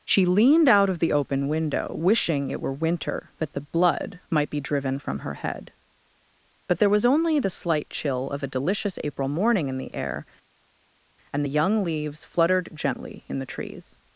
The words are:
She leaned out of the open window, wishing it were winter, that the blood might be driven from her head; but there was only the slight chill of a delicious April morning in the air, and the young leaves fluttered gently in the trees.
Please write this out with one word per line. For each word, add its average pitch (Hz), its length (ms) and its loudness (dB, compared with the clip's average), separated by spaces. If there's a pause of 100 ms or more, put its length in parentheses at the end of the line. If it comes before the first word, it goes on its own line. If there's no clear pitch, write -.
She - 220 2
leaned 254 420 6
out 202 220 6
of 175 100 -2
the 160 140 2
open 139 340 0
window, 156 480 -2
wishing 160 540 0
it 135 120 -4
were 139 120 -2
winter, 160 680 -2
that 156 140 -4
the 143 80 -4
blood 165 580 0 (100)
might 147 200 2
be 147 100 -4
driven 139 400 -2
from 139 200 -4
her 143 160 -6
head; - 360 -6 (960)
but 175 120 0
there 208 100 4
was 208 160 2
only 311 340 4
the 196 120 0
slight - 400 -2
chill 135 400 -2
of 143 100 -4
a 143 60 -4
delicious 156 560 -2
April 139 240 -2
morning 170 420 0
in 131 80 -4
the 131 160 -8
air, 131 320 -6 (1080)
and 143 100 -2
the 143 80 -2
young 175 340 0
leaves 151 420 -4
fluttered 175 500 2
gently - 520 -4
in 139 120 -4
the 135 80 -6
trees. - 500 -10 (200)